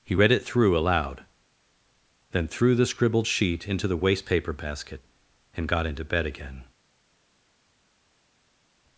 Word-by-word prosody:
He 95 - -3
read 105 +5 +6
it 125 - +4
through 105 -8 +3
aloud; 85 +2 0 1.1
then 85 -3 -1
threw 125 +7 +2
the 125 0 +3
scribbled 115 -2 +1
sheet 90 -5 0
into 100 0 -2
the 90 -3 -1
waste 95 +2 +1
paper - - -1
basket 75 -1 -10 0.5
and 80 -2 -5
got 85 -1 0
into 80 +1 -7
bed 85 +1 -1
again. 65 -3 -11
90 Hz, 135 wpm, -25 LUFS, 80-105 Hz, 1.1 s, read